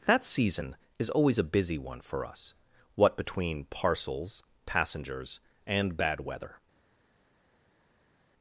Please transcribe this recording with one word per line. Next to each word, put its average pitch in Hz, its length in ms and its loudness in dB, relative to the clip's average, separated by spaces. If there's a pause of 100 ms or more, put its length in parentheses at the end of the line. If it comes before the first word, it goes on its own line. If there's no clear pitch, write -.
That 247 200 4
season 80 500 2 (220)
is 117 120 -2
always 143 280 4
a 98 60 2
busy 85 340 0
one 65 240 -10
for 65 240 -6
us, - 300 -10 (400)
what 101 220 6
between 82 480 -4
parcels, 85 760 -4 (240)
passengers, 67 720 -4 (280)
and 98 280 0
bad 78 260 -2
weather. 67 400 -10 (1800)